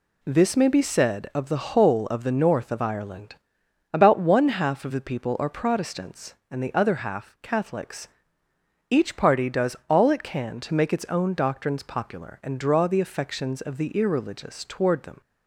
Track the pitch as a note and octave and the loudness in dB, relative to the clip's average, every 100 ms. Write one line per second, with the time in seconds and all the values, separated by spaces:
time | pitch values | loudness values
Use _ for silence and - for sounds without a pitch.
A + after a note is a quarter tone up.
0 | _ _ - C3+ F#3 C4 C4 C#4+ C4+ - | _ _ 0 4 4 4 4 4 2 2
1 | A#2+ G2+ - D3 C3+ D3 - A#3+ G3+ A2+ | 2 0 -6 -6 -4 -6 0 4 6 4
2 | G#2+ A#2 B2 B2+ D#3+ D3 - A#2 A#2 G#2 | 0 -4 -2 2 4 2 -2 -4 -2 -4
3 | G2+ F#2+ G#2 - _ _ _ _ _ D#3+ | -8 -12 -16 -20 _ _ _ _ _ 6
4 | G3+ A3 E3+ G#3+ D4 G3 D3 C#3 C#3 C3 | 6 6 4 4 4 0 -2 -2 -6 -6
5 | - B2 B2 B2 D3 - A#3 A#3 E3+ - | -6 -6 -4 -4 -4 -4 -2 -2 -4 -10
6 | F#2 - - _ _ B2+ C3 - G#3 D3+ | -12 -16 -20 _ _ -6 -2 0 2 0
7 | A2+ G2 - _ - A3+ - A2 - - | -4 -8 -12 _ -4 -4 -4 -10 -10 -14
8 | - _ _ _ _ _ _ _ _ C4+ | -18 _ _ _ _ _ _ _ _ 2
9 | E4+ - F3 B2+ B2+ B2+ B2 - _ D#3+ | 2 2 2 4 0 0 -2 -4 _ 4
10 | B3 D4+ - D3 A#2+ A2+ - D#3 D#3 E3+ | 4 0 -4 -6 -6 -8 -4 0 0 -2
11 | - F3 F#3 F3 C3+ C3 D3 C#3 - A#2+ | -4 -4 -2 0 -2 -2 -6 -6 -6 -8
12 | A2+ F2+ E2 - - C3 C3+ D3+ F3 F#3+ | -8 -12 -16 -14 -10 -4 2 2 2 0
13 | F#3 - C#3 - C3 C3 D3+ C3+ D#3 G3 | -2 -6 -6 -6 -6 -6 -8 -6 -4 -2
14 | G#3+ C#3+ G#2+ G2+ - - - - F#3 D#3 | 0 -2 -4 -12 -14 -16 -16 -2 0 0
15 | - - _ _ | -4 -20 _ _